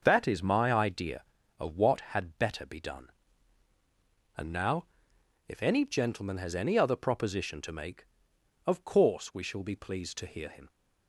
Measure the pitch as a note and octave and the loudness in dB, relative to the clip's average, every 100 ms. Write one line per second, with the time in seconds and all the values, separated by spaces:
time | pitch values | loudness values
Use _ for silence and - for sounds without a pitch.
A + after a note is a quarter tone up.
0 | - A3 C#3+ F#2+ G2 G#2 A#2+ A2+ G#2+ F2+ | 6 4 4 0 2 2 4 4 2 -2
1 | E2 B1 _ _ _ _ E2+ E2+ A2 - | -6 -8 _ _ _ _ -8 4 4 4
2 | - G#2 E2+ - A#2 - C#2+ D#2 D#2 C2+ | -2 -4 -4 -2 -2 -2 -12 -10 -10 -10
3 | C2 _ _ _ _ _ _ _ _ _ | -16 _ _ _ _ _ _ _ _ _
4 | _ _ _ - D#2+ E2+ G2 D#3+ - _ | _ _ _ -10 -6 -2 -2 -2 -6 _
5 | _ _ _ _ - - C3+ C4 C#4 - | _ _ _ _ -16 -2 0 2 0 0
6 | A#2+ A2 G2+ F#2+ F2+ F2 B2 A3 C3+ B2+ | 0 -2 -6 -4 -4 -2 0 2 2 2
7 | - A#2+ G#2+ F#2+ - D2+ D#2 D#2+ D#2 - | 0 0 -2 -2 -6 -8 -10 -8 -10 -12
8 | _ _ _ _ _ _ - F#3 - G3+ | _ _ _ _ _ _ -2 -2 2 6
9 | B2+ F2+ - F#2+ F2 G2+ F#2+ G2 - F#2+ | 6 4 -10 -10 -8 -6 -6 -8 -6 -6
10 | F2 - F2 - D2+ - C2+ _ _ _ | -6 -10 -10 -10 -10 -12 -20 _ _ _